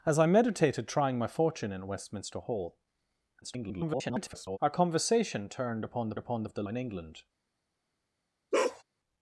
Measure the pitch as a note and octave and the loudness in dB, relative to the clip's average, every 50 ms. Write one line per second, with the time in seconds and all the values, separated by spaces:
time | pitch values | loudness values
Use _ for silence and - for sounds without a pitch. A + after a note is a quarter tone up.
0 | _ E3 D3 D#3 D#3+ D#3+ F3+ A3 A#3+ B3 F#3+ - E3 C#3 - - A2+ - - D3+ | _ 4 4 6 6 8 8 8 6 6 4 4 4 4 4 0 -6 0 2 2
1 | C#3+ C3+ B2+ A#2+ A#2 G#2+ - - D#3+ D#3+ D#3+ - - G#2 G2 F#2 F#2+ F#2+ G2 F#2+ | 2 2 2 0 -2 -2 2 2 2 2 2 -2 -6 -4 -4 -6 -4 -6 -6 -6
2 | - - - G2+ F#2 - - F#2+ - - A#2+ G#2 F2 E2+ _ _ _ _ _ _ | -6 -8 -8 -8 -8 -8 -10 -8 -6 -4 -4 -4 -4 -6 _ _ _ _ _ _
3 | _ _ _ _ _ _ _ _ - - - B2 A#2 F#3+ E3 F#2 E3 D#3 D#3 C3+ | _ _ _ _ _ _ _ _ -16 -12 -10 -8 -6 -6 -4 -4 -4 -2 -2 -2
4 | - B2 A#2+ G#3 - - - - - - F#2+ - - D3 - - F3+ F3 D#3+ D#3+ | -4 -2 -4 -4 -6 -8 -14 -14 -8 -8 -4 0 0 0 2 2 2 2 2 0
5 | - - A3+ A#3 G#3 - - A2 G2+ G2 - - B2+ A#2+ A2+ A2 G#2+ A2 - A#2+ | 2 2 2 2 2 0 -4 -6 -6 -6 -6 -4 -4 -2 -2 -4 -4 -4 -4 -4
6 | A#2 A2 G#2+ A2 - - A#2+ A2+ A2 G#2+ - - G#2 G2 A2+ B2 B2+ B2 G2+ F2+ | -4 -2 -4 -6 -4 -4 -4 -4 -4 -6 -4 -6 -4 -4 -4 -4 -6 -6 -8 -8
7 | E2 D#2 D#2 - _ _ _ _ _ _ _ _ _ _ _ _ _ _ _ _ | -10 -10 -16 -18 _ _ _ _ _ _ _ _ _ _ _ _ _ _ _ _
8 | _ _ _ _ _ _ _ _ _ _ - - C5+ - - - _ _ _ _ | _ _ _ _ _ _ _ _ _ _ 2 2 2 2 -2 -6 _ _ _ _
9 | _ _ _ _ | _ _ _ _